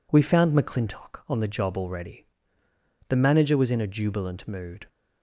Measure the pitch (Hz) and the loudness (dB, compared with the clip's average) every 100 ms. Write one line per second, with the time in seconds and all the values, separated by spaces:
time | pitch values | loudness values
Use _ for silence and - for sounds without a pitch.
0 | _ 151 143 170 170 147 139 - 113 - | _ 2 4 4 4 2 0 -4 -4 -8
1 | - - - 123 107 104 98 95 92 90 | -16 -20 -6 -4 -4 -2 -4 -4 -6 -8
2 | 85 - _ _ _ _ _ _ _ _ | -10 -16 _ _ _ _ _ _ _ _
3 | _ 123 135 156 147 143 127 120 104 104 | _ 2 4 4 4 2 2 0 -4 -4
4 | 107 104 92 90 - 98 87 87 - _ | -4 -2 -6 -8 -10 -10 -10 -14 -20 _
5 | _ _ | _ _